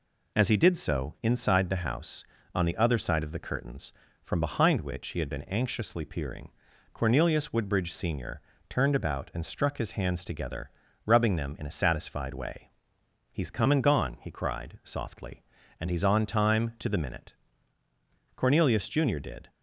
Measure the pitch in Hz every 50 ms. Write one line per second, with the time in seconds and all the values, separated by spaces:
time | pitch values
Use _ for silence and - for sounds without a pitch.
0 | _ _ _ _ _ _ _ 107 107 95 107 98 160 185 180 - - - 71 65
1 | 67 76 - _ - 110 123 120 - - 95 95 95 87 92 87 87 64 58 57
2 | - - - - - _ _ _ _ _ - 92 87 85 - - 110 117 120 110
3 | - - 82 78 78 76 78 78 - - 76 - - 57 64 67 - - _ -
4 | _ _ _ _ _ - - 85 80 80 - - 151 175 160 107 73 69 60 67
5 | - - - 90 78 71 71 69 - - 95 110 131 127 - - - - - 85
6 | 78 - - - 76 67 53 50 - - _ _ _ _ _ _ _ _ _ -
7 | 117 110 120 143 165 170 156 151 - - - 117 107 98 104 95 87 82 - -
8 | - 85 78 69 60 55 57 - _ _ _ _ _ _ - 127 131 143 143 135
9 | 90 78 69 67 - - - 85 85 - - - 143 143 - - 117 - - -
10 | 95 90 90 87 - - 82 78 71 60 64 57 55 - _ _ _ _ _ _
11 | _ - 113 120 117 110 92 80 69 69 71 - 78 73 - - 101 87 82 80
12 | - - - 76 67 67 62 65 62 50 - - - _ _ _ _ _ _ _
13 | _ _ _ _ _ _ _ - 92 - - - 117 131 147 139 120 143 147 123
14 | 80 64 57 - - 85 - - 90 71 58 57 58 64 - - _ - - -
15 | 57 55 - - - 62 - - _ _ _ _ - - - _ 85 82 90 80
16 | 95 98 104 110 110 - - 110 104 107 110 110 117 117 113 _ - 107 104 90
17 | 76 64 57 - _ - _ _ _ _ _ _ _ _ _ _ _ _ _ _
18 | _ _ _ _ _ _ _ - - 127 139 160 165 135 113 104 - - - 151
19 | 165 123 85 73 69 67 58 55 - - _ _